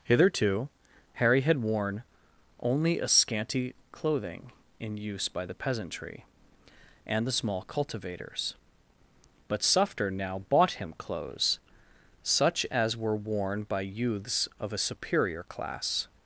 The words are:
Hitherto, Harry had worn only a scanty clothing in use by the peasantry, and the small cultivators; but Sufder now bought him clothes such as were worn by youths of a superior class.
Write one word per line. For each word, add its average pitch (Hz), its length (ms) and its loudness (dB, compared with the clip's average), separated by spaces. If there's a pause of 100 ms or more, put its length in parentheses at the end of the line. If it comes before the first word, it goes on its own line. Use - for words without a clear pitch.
Hitherto, 120 640 4 (440)
Harry 127 280 4
had 147 200 4
worn 107 420 0 (560)
only 156 400 2
a - 80 -2
scanty 123 680 2 (180)
clothing 123 600 -4 (280)
in 107 180 -6
use 104 320 -4
by 92 160 -4
the 98 80 -10
peasantry, 104 720 -6 (800)
and 110 200 0
the 131 60 -2
small 101 320 -2
cultivators; - 920 -6 (920)
but 107 140 -2
Sufder 180 500 2
now 95 380 -4
bought 170 220 6
him 87 260 -8
clothes - 600 -4 (640)
such - 460 2
as 113 260 2
were 110 200 0
worn 104 480 -2
by 101 180 -2
youths 104 680 -2 (120)
of 107 120 -4
a 107 60 -4
superior 95 680 -2
class. - 640 -6 (180)